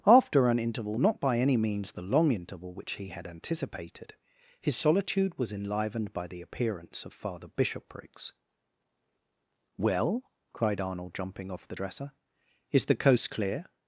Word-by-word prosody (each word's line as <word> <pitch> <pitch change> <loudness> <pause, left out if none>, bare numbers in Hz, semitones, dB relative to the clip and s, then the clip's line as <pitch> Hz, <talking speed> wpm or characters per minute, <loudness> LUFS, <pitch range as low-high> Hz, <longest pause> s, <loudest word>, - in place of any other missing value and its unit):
After 200 - +8
an 120 0 +4
interval 115 -2 -2
not 200 - +3
by 125 -4 +2
any 130 0 +4
means 105 -3 -1
the 90 - -9
long 145 - +4
interval 90 -4 -5
which 95 - -7
he 100 -1 -7
had 85 -1 -10
anticipated 85 - -6 0.5
his - - +1
solitude 195 +2 +3
was 115 -4 -1
enlivened 105 +2 -3
by 90 - -5
the 90 0 -11
appearance 90 -2 -4
of - - -13
Father - - -8
Bishopriggs. - - -4 1.4
"Well?" 225 +9 +1 0.3
cried 105 -3 0
Arnold, 90 -2 -5
jumping 95 0 -7
off 90 - -10
the - - -9
dresser, 135 +9 -5 0.6
"is - - +6
the - - +4
coast 130 -4 +5
clear?" 110 - -3
110 Hz, 150 wpm, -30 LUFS, 95-135 Hz, 1.4 s, After